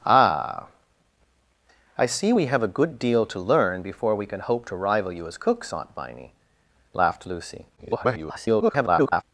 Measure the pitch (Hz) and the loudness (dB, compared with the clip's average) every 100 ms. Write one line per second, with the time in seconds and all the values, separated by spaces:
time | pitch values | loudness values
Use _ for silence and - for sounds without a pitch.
0 | - 127 113 76 - 50 - _ _ _ | 6 6 6 2 -4 -10 -14 _ _ _
1 | _ _ _ _ _ _ _ _ _ - | _ _ _ _ _ _ _ _ _ -2
2 | 120 - 202 240 135 131 107 101 165 120 | -2 0 2 2 2 0 0 0 -2 0
3 | 123 117 107 101 90 151 98 92 92 - | 0 2 0 -4 0 2 2 -2 -8 -4
4 | 113 104 101 98 - 120 - 92 98 107 | -2 -2 -4 -8 -4 -4 -4 -4 0 0
5 | 92 87 82 - - 233 - 82 - - | -2 -8 -12 -4 -2 -2 -4 -10 -10 -12
6 | 64 60 65 _ _ _ _ _ _ - | -14 -14 -20 _ _ _ _ _ _ 0
7 | 87 - 95 87 - - - _ - - | 0 0 -8 -8 -10 -16 -20 _ -8 -2
8 | - 117 78 - - 110 226 143 110 85 | -2 -2 -10 -6 0 2 2 0 2 2
9 | 135 85 - | 2 0 -2